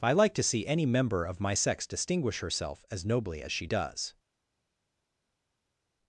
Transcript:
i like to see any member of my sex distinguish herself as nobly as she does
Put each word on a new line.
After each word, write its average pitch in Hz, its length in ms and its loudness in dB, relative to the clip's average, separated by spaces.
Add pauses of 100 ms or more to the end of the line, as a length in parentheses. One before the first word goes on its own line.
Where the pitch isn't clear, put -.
i 120 100 4
like 202 200 6
to 123 100 0
see 107 220 0
any 156 220 2
member 117 380 2
of 87 140 -6
my 98 140 0
sex - 340 0
distinguish 131 540 -2
herself 80 500 -6
as 87 140 -6
nobly 101 380 -2
as 69 100 -8
she - 140 -6
does 85 500 -4 (1900)